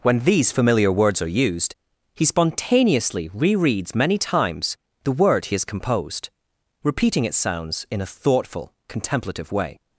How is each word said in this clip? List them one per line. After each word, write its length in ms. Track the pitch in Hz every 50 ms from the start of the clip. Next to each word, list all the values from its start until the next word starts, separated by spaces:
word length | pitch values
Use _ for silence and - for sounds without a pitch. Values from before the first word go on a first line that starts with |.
When 180 | - 123 123 120
these 320 | 120 165 208 175 - -
familiar 400 | - - 120 120 117 110 104 98
words 300 | 92 95 107 104 98 -
are 60 | 87
used, 480 | 82 87 117 135 104 85 85 - - - _ _ _ _ _ _ _ _
he 100 | - 160
spontaneously 1040 | - - 175 170 165 - - - - 247 254 262 226 156 117 - - - 95 80 80
rereads 640 | 92 104 147 190 214 196 175 147 113 98 90 - -
many 240 | 110 131 170 202
times 580 | 202 - - - 165 120 90 80 78 - - - _ _ _ _ _ _
the 80 | 143
word 340 | 131 139 196 196 135 95 -
he 100 | - 101
has 120 | 95 -
composed, 640 | - 101 95 - 127 123 101 76 71 - - - - _ _ _ _ _ _ _ _ _ _ -
repeating 420 | 147 143 - - 233 - 151 120
its 120 | 98 -
sounds 480 | - - 107 87 85 80 80 80 - - _
in 80 | 113 101
a 60 | 95
thoughtful, 680 | - - - - 143 127 127 - - - 87 69 - _ _ _
contemplative 640 | - - 113 - - 143 123 - 95 - - 80 -
way. 280 | 98 101 92 73 - - _ _ _